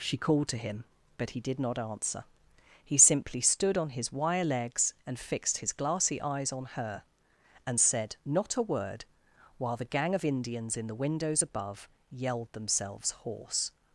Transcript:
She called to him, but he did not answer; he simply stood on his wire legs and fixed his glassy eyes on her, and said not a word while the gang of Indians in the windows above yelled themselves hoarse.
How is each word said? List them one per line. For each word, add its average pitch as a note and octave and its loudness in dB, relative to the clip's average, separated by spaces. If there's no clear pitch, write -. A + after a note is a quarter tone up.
She - -2
called D3 2
to - -4
him, G#2+ -6
but A#2+ -2
he B2 -6
did C3 -2
not B2 0
answer; A2 -4
he D3 2
simply C3+ 8
stood G3 4
on D#3 0
his B2 -4
wire E3+ 0
legs B2 0
and B2+ -6
fixed - -2
his - -4
glassy D3+ 0
eyes C#3 -2
on C3 -6
her, A2 -6
and A#2+ 2
said - 2
not D#3+ 0
a B3+ 0
word A2 -2
while A#2+ -2
the A#2 -6
gang D3+ 0
of F#3+ 0
Indians A#2+ -2
in A2+ -6
the A2 -6
windows D#3 0
above G2+ -4
yelled B2 -4
themselves G#2+ -4
hoarse. - -6